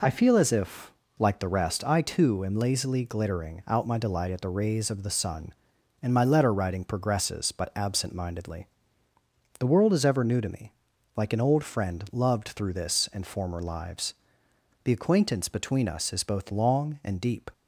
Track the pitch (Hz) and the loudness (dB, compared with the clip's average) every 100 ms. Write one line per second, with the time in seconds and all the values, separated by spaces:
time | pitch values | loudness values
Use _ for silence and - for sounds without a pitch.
0 | 131 - 247 233 151 113 92 - - _ | 0 4 6 6 6 2 0 -8 -20 _
1 | _ _ 107 98 92 95 85 - 131 160 | _ _ 2 2 0 0 0 -2 0 0
2 | - - 151 98 95 104 123 131 131 131 | 0 2 2 2 -2 0 0 0 -2 -2
3 | 120 107 107 90 80 85 - 113 117 117 | -2 -2 0 -2 -6 -12 -2 -2 0 -2
4 | 107 87 90 92 95 92 107 110 107 101 | 0 -2 -2 -4 -4 -2 -2 -2 -4 -6
5 | 98 - 92 78 82 - _ _ _ _ | -4 -4 -4 -6 -12 -18 _ _ _ _
6 | 123 123 123 156 131 98 92 92 90 98 | 2 4 6 6 6 4 0 -2 -4 -4
7 | 104 101 - - - - 92 - 101 98 | 0 0 0 -2 -6 -4 -6 -4 -2 -2
8 | - 90 87 85 85 82 - _ _ _ | -4 -6 -6 -8 -10 -12 -14 _ _ _
9 | _ _ _ _ _ - 127 175 214 175 | _ _ _ _ _ -4 4 6 6 4
10 | 139 135 117 123 104 90 110 _ _ _ | 4 4 2 2 -2 -8 -14 _ _ _
11 | _ - 107 110 131 151 143 - 95 87 | _ -4 0 2 4 2 2 -2 -2 -4
12 | 101 120 123 117 - - 101 90 82 - | -6 0 2 2 -4 -6 -4 -4 -2 0
13 | - 98 92 - 92 85 87 82 87 85 | -2 -4 -6 -4 -4 -4 -6 -6 -8 -8
14 | - - _ _ _ _ _ _ - 117 | -8 -10 _ _ _ _ _ _ -2 0
15 | - 190 208 101 - 101 - 135 107 78 | 4 2 4 0 -2 -6 -2 0 0 -2
16 | - - - 101 - 101 117 135 151 147 | -4 -4 -2 -4 -2 0 2 2 -2 -8
17 | - 92 120 117 - _ | -6 -4 -2 -4 -10 _